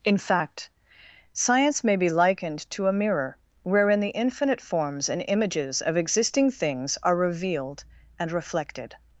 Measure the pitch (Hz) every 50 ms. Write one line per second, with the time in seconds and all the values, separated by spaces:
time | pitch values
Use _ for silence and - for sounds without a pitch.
0 | - 214 202 185 - - 190 175 156 - _ - - - _ _ _ _ - -
1 | - - - - _ _ _ - - - 240 262 277 294 294 - - 220 202 190
2 | 180 170 160 165 175 185 196 - 185 165 151 151 - _ - - 196 190 190 202
3 | 208 214 196 151 131 131 - _ _ _ _ _ _ 180 190 208 202 202 208 208
4 | 202 202 - 208 240 254 - - 285 277 262 - - - 185 165 151 143 143 143
5 | - - 131 - - - 202 208 220 185 - 160 139 135 131 - - 165 160 175
6 | 165 - - 220 233 - - 277 269 269 - - 170 151 135 127 131 180 - -
7 | - 175 180 175 180 175 170 165 185 190 170 143 135 135 143 - - - - -
8 | - - - - - 160 170 175 - - - 165 147 - - 131 113 - - -
9 | _ _ _ _